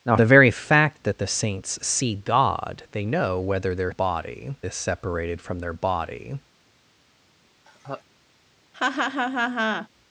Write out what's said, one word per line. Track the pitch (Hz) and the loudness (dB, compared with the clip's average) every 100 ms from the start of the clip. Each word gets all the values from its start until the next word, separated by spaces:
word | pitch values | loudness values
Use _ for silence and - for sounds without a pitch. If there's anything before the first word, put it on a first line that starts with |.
Now | 123 113 | 4 4
the | |
very | 110 135 127 | 10 10 8
fact | - - 151 151 - | 4 2 4 4 0
that | 107 - | -6 -4
the | 98 | -4
saints | - 110 95 - - | -2 -4 -4 -8 -8
see | - - 127 | -4 -2 -2
God, | 101 110 123 123 85 - - - | -4 0 2 2 0 -6 -12 -10
they | 107 | -6
know | 104 160 117 92 | -2 -2 0 -2
whether | 95 95 95 | 0 0 0
their | 92 92 | -2 -4
body | - 95 82 - 60 131 139 | -2 -2 -2 -6 -12 -12 -8
is | 90 | -8
separated | - - 87 92 85 85 85 | -6 -6 -4 -4 -4 -4 -8
from | - 92 | -8 -8
their | 87 | -6
body. | 80 - 87 80 - - 139 _ _ _ _ _ _ _ _ _ _ _ _ - _ 135 139 _ _ _ _ _ _ _ - 262 269 247 277 247 262 240 240 220 190 - _ _ | -4 -2 -2 -4 -10 -10 -12 _ _ _ _ _ _ _ _ _ _ _ _ -20 _ -14 -14 _ _ _ _ _ _ _ -4 -4 -2 -4 -2 -4 -2 -2 -2 -2 -4 -8 _ _